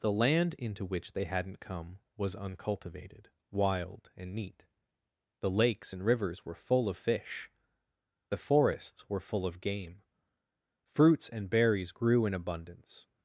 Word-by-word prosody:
The 110 - +2
land 155 +11 +4
into 110 -4 -6
which 90 -2 -5
they 100 - -2
hadn't 95 0 -4
come 90 +1 -10 0.2
was 100 -3 -2
uncultivated, 100 -1 -8 0.2
wild, 95 -3 -1
and 90 +1 -10
neat. 105 -4 -8 0.8
The 95 - +1
lakes 110 0 +2
and 95 +1 -8
rivers 100 -6 +1
were 85 - -8
full 125 +1 +2
of 95 - -2
fish; - - -3 0.8
the - - -2
forests 145 -6 +2
were 100 -1 -1
full 100 +1 -4
of 90 -1 -4
game; 100 -1 -5 0.8
fruits 155 0 +6
and 105 -5 -7
berries 110 -6 +4
grew 115 +1 +4
in 100 - 0
abundance. 85 -1 -8
100 Hz, 145 wpm, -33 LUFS, 90-115 Hz, 0.8 s, fruits